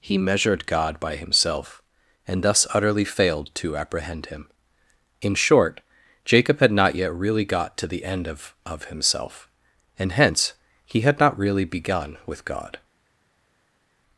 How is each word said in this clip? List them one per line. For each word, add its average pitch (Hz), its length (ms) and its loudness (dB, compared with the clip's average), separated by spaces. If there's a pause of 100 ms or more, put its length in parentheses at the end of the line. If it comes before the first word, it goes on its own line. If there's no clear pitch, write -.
He 101 140 -2
measured 95 480 0
God 80 340 -2
by 78 160 -6
himself, 76 640 -2 (480)
and 92 160 -2
thus 104 300 4
utterly 104 320 2
failed 80 500 0
to 76 220 -4
apprehend 80 480 -8
him. 76 220 -14 (760)
In 101 140 0
short, 98 440 4 (460)
Jacob 120 340 4
had 123 120 6
not 95 240 4
yet 87 180 -2
really 104 320 0
got 90 320 -4
to - 100 -6
the 82 160 -6
end 92 240 -4
of - 280 -12 (100)
of 80 200 -10
himself; - 640 -4 (520)
and 95 140 -2
hence 104 400 2 (340)
he 113 140 0
had 143 180 2
not 147 180 4
really 98 280 0
begun 82 600 -4
with - 200 -10
God. - 340 -10 (1400)